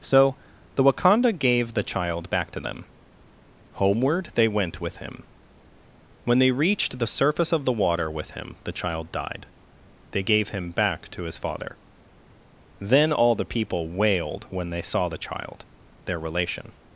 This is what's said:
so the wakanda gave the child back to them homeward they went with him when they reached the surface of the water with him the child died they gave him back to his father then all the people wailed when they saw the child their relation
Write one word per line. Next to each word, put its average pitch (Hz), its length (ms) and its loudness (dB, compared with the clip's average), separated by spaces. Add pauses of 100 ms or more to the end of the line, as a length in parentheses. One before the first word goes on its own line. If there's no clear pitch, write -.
so 135 340 4 (400)
the 135 80 2
wakanda 208 480 4
gave 123 440 0
the 104 80 2
child 85 480 -2
back 90 200 0
to - 80 -8
them 55 260 -8 (880)
homeward 127 600 2
they 117 140 4
went 101 340 -2
with 85 160 -6
him - 260 -12 (1000)
when 123 160 4
they 131 120 6
reached 147 460 -2
the 120 100 0
surface 147 440 0
of 151 140 0
the 131 80 2
water 85 380 0
with 78 200 -8
him - 320 -12
the 87 100 -6
child 82 380 -6
died - 360 -8 (640)
they 98 120 -2
gave 107 260 2
him 87 220 -6
back 98 400 -2
to - 120 -8
his 82 140 -6
father - 400 -6 (1000)
then 143 340 4
all 120 220 4
the 98 100 -2
people 90 460 -2
wailed 92 580 0
when 90 220 -4
they 85 100 -4
saw 92 260 -2
the 82 120 -6
child - 460 -10 (400)
their 90 140 -4
relation 82 540 -4 (220)